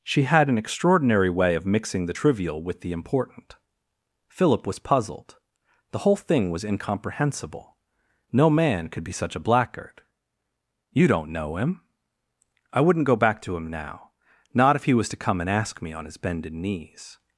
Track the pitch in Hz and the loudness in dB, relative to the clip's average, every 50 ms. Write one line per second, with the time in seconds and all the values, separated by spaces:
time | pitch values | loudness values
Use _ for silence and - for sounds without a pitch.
0 | _ - - 151 139 131 160 160 147 135 123 107 107 - - - - 175 185 175 | _ 0 0 0 2 4 4 4 4 4 2 0 0 -4 -6 0 2 4 4 4
1 | 143 120 110 101 95 90 87 90 92 90 85 80 87 98 101 110 110 - - 95 | 4 4 4 4 4 2 2 2 2 2 2 0 0 0 0 0 0 -2 -4 -4
2 | 87 85 85 - - 151 135 101 92 80 76 78 82 90 87 - - 90 85 85 | -4 -4 -4 2 2 2 2 2 -4 -4 -6 -6 -6 -8 -8 -8 -8 -8 -8 -8
3 | 82 - - 131 120 - - - _ _ - _ _ _ _ _ _ _ _ _ | -6 -2 -2 -2 -2 -4 -10 -20 _ _ -20 _ _ _ _ _ _ _ _ _
4 | _ _ _ _ _ _ _ - 185 160 117 - - 101 95 - _ - 147 131 | _ _ _ _ _ _ _ 0 4 4 4 2 0 -8 -8 -8 _ 0 0 0
5 | 107 95 - - - - - _ _ _ _ _ _ _ _ _ _ _ - - | 0 -4 -12 -16 -16 -20 -20 _ _ _ _ _ _ _ _ _ _ _ -10 -2
6 | - 202 202 196 - - 170 131 98 87 82 85 104 104 101 95 - - 104 101 | 2 2 0 0 0 -2 0 0 0 -2 -4 -6 -4 -4 -4 -4 -4 -6 -6 -4
7 | - 101 - - 143 147 - - - 76 - - - _ _ _ _ _ _ _ | -6 -10 -4 -2 -2 -2 -2 -6 -12 -12 -14 -16 -16 _ _ _ _ _ _ _
8 | _ _ _ _ _ _ - 120 147 160 151 156 165 151 107 87 82 - - - | _ _ _ _ _ _ 2 4 4 4 4 4 2 2 0 -2 -4 -6 -10 -10
9 | 80 92 92 - - - - - 78 107 117 123 120 - - - - - _ - | -10 -10 -8 -8 -8 -6 -8 -6 0 2 2 2 2 0 -6 -16 -16 -18 _ -20
10 | _ _ _ _ _ _ _ _ _ _ _ _ _ _ _ _ _ _ _ 127 | _ _ _ _ _ _ _ _ _ _ _ _ _ _ _ _ _ _ _ 4
11 | 175 151 104 82 78 76 82 82 76 76 80 90 117 165 185 - _ _ _ _ | 4 4 4 0 -2 -6 -8 -6 -6 -6 -4 -2 -2 -2 -4 -6 _ _ _ _
12 | _ _ _ _ _ _ _ _ _ _ _ _ _ _ - 123 147 175 180 165 | _ _ _ _ _ _ _ _ _ _ _ _ _ _ 0 2 2 2 2 2
13 | 147 139 123 107 117 110 107 - - - 90 82 80 80 80 80 76 - - - | 2 2 2 4 2 0 0 -2 -8 -8 -8 -6 -6 -8 -8 -10 -10 -12 -14 -16
14 | - _ _ _ _ _ _ _ _ _ - 123 127 139 143 139 - 143 127 117 | -20 _ _ _ _ _ _ _ _ _ 2 4 4 4 4 2 2 2 2 2
15 | 101 - - - - 117 98 87 85 92 101 107 110 - - - - 80 80 80 | 2 0 -6 -4 -2 -2 -2 0 0 0 0 0 -2 -4 -8 -10 -12 -10 -10 -10
16 | 78 78 - - - 92 87 82 80 80 80 80 87 101 101 85 76 - _ - | -12 -14 -14 -8 -6 -6 -6 -6 -6 -8 -10 -6 -6 -4 -6 -6 -8 -16 _ -20
17 | - - - _ _ _ _ | -20 -20 -20 _ _ _ _